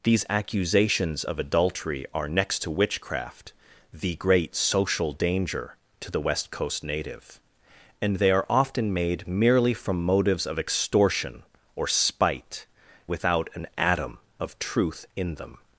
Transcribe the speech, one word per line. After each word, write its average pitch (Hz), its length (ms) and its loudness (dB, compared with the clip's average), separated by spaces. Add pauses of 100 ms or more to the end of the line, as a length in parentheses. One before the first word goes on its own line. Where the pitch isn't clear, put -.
These 117 260 4
accusations 98 920 0
of 80 160 -6
adultery 78 760 0
are, 76 140 -2
next 92 320 -2
to 87 100 -6
witchcraft, 76 840 -4 (400)
the 85 240 -4
great 92 400 2
social 95 560 0
danger 87 640 -2 (240)
to - 100 -12
the 82 100 -2
West 73 300 -2
Coast - 320 -6
native, 73 560 -8 (640)
and 104 160 0
they 95 140 6
are 95 180 4
often 117 460 2
made 87 340 0
merely 120 460 4
from 92 280 -2
motives 92 440 2
of 78 120 -4
extortion 80 840 0 (340)
or 73 100 -4
spite, - 760 -2 (420)
without 87 480 0
an 82 140 -8 (100)
atom - 400 0 (200)
of - 220 -8
truth - 460 -2 (100)
in 87 200 -4
them. - 240 -14 (200)